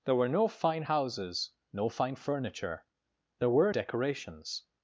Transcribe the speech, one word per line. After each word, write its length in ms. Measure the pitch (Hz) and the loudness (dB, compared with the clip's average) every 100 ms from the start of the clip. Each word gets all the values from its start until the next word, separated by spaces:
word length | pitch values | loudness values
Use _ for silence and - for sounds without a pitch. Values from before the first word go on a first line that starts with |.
There 100 | - | 2
were 140 | 127 123 | 2 4
no 180 | 170 220 | 4 2
fine 360 | - 165 160 | 2 0 0
houses, 680 | 151 156 131 117 90 87 - _ _ | 0 0 0 -4 -6 -6 -8 _ _
no 160 | 101 113 | -2 -2
fine 260 | - 139 | 0 -2
furniture. 720 | 170 - 143 120 - 92 82 _ _ _ _ _ _ | -2 -2 -2 -2 -4 -6 -6 _ _ _ _ _ _
There 120 | 123 | 2
were 220 | 127 202 | 4 4
decorations. 960 | 131 101 117 135 135 - 78 - - _ _ | 2 -2 -2 -2 -4 -10 -12 -12 -12 _ _